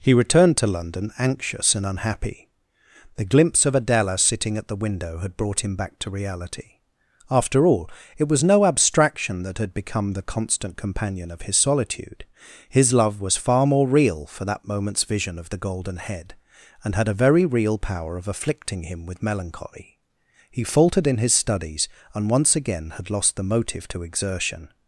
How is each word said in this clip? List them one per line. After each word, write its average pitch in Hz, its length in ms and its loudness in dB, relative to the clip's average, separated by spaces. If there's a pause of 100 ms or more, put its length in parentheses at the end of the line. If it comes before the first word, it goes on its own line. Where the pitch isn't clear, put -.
He 131 140 4
returned 160 420 4
to 117 100 0
London 90 520 -6
anxious - 560 -2
and 101 100 -4
unhappy. 101 640 -6 (680)
The 110 80 -4
glimpse 147 420 4
of 135 80 0
Adela 110 420 2
sitting 110 400 0
at 104 100 -8
the 101 140 -6
window 85 380 -4
had 92 180 -8
brought 104 260 -2
him 101 120 -4
back 92 240 -8
to - 100 -8
reality; 98 720 -10 (500)
after 135 380 4
all 104 200 2 (300)
it 151 100 0
was 147 160 2
no 202 220 6
abstraction 143 760 2
that 92 160 -8
had 104 160 -4
become 101 380 -2
the 95 140 -6
constant - 480 -4
companion 95 540 -4
of 85 140 -14
his 101 120 -4
solitude; - 680 -2 (420)
his 131 260 4
love 107 280 2
was 95 160 0
far 127 300 4
more 139 200 4
real 123 380 2
for - 180 -12
that 101 240 -6
moment's 101 360 -2
vision 98 340 -4
of 85 140 -14
the 95 100 -8
golden 92 360 -6
head, 87 360 -10 (500)
and 101 120 -4
had 107 120 2
a 104 140 -2
very 151 240 6
real 110 320 2
power 85 400 -6
of 90 100 -10
afflicting 101 540 -6
him 82 240 -10
with 90 160 -10
melancholy. - 760 -8 (500)
He 120 140 -6
faltered 165 420 4
in 131 140 2
his 117 160 2
studies, 80 520 -2 (280)
and 104 120 -2
once 131 280 4
again 87 420 -6
had 92 140 -10
lost 101 240 -2
the 98 80 -6
motive 110 460 -4
to 90 140 -8
exertion. 85 680 -8 (180)